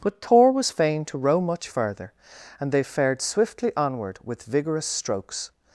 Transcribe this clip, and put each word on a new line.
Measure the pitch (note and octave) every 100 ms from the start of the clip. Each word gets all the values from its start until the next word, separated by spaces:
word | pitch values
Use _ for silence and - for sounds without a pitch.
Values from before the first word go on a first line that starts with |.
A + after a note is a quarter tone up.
But | G3+ -
Thor | - A#3+ B3+
was | C4 B3+
fain | - D#3 D#3
to | D3+ C#3
row | C3+ E3+
much | F3 E3+ -
further, | C3 A2 G2+ F#2 _ - - - -
and | C#3+
they | C#3
fared | C3 - C3+ C3
swiftly | - - A3+ - A#3+ -
onward | C#3+ B2+ G2+ F#2
with | A2 A#2
vigorous | - C#3+ D3+ D#3 -
strokes. | - - G2 - - - _ _